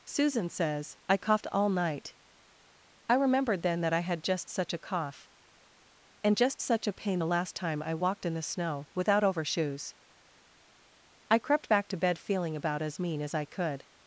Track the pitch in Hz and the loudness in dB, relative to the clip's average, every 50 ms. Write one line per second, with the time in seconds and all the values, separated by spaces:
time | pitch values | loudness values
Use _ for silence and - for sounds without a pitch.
0 | _ - - - 285 302 - 233 180 170 - - 175 151 151 147 147 - - - | _ -4 0 2 2 2 2 0 -2 -2 -2 -2 0 0 0 -4 -6 -8 -10 -12
1 | _ - 196 196 - 214 214 214 - - - 196 202 208 190 180 180 165 147 - | _ 0 0 0 2 0 0 0 0 -2 0 2 2 2 2 2 0 0 -2 -4
2 | - - - _ _ _ _ _ - _ _ _ _ _ _ - - - - _ | -8 -12 -16 _ _ _ _ _ -20 _ _ _ _ _ _ -20 -20 -20 -20 _
3 | _ - 240 269 277 262 254 262 277 247 202 170 170 175 170 175 170 165 165 170 | _ 2 4 4 6 4 4 4 2 2 0 2 2 0 0 2 2 2 2 0
4 | 170 180 175 165 - - 185 185 - - - - 175 - - 160 - - 196 175 | 0 -2 -4 -2 0 -2 -2 -2 -2 -6 -4 -4 -2 -2 -4 -8 -6 -4 -4 -4
5 | 156 139 - - - - - - - - - - - - - _ - - _ _ | -4 -4 -8 -12 -20 -20 -20 -20 -20 -20 -20 -20 -20 -20 -20 _ -20 -20 _ _
6 | _ - - - - 208 208 - 240 269 - - - - 240 220 - 214 - - | _ -20 -14 0 2 2 4 4 4 2 2 -2 0 0 0 2 2 -4 -4 -4
7 | - 208 185 180 165 165 175 175 185 - - - 185 165 156 151 147 160 160 160 | -4 -2 0 0 2 2 0 0 0 -4 -6 -6 -4 -2 -2 -2 -2 -4 -2 0
8 | 180 180 202 - - 170 165 160 160 - - - 175 170 151 143 143 - - 180 | 0 -2 -2 -2 -4 -4 -4 -2 -4 -4 -4 -4 -2 -2 -4 -6 -8 -6 -4 -2
9 | 180 - 202 214 208 196 175 165 156 - - 170 156 147 139 139 - - - _ | 2 4 4 4 4 4 2 0 -2 -2 0 0 0 0 -2 -6 -10 -12 -14 _
10 | _ _ - _ _ - _ - _ - _ _ - _ _ _ _ _ _ _ | _ _ -20 _ _ -20 _ -20 _ -20 _ _ -20 _ _ _ _ _ _ _
11 | _ - _ _ - _ 226 233 - - 285 302 - - 220 202 202 - - 165 | _ -20 _ _ 0 _ 0 0 4 2 0 0 2 2 2 2 2 -2 -4 0
12 | 185 180 175 - - - 196 185 180 160 156 151 143 156 147 147 156 156 - - | 0 0 0 -2 -2 -2 -2 -2 0 -2 -4 -2 -2 -2 -2 -2 -4 -4 -4 -4
13 | 175 156 160 147 147 147 - 156 147 - - - 180 160 143 139 - - - _ | -4 -2 -2 -2 -4 -2 -2 -4 -4 -4 -4 -4 -2 -2 -2 -6 -10 -18 -20 _
14 | _ | _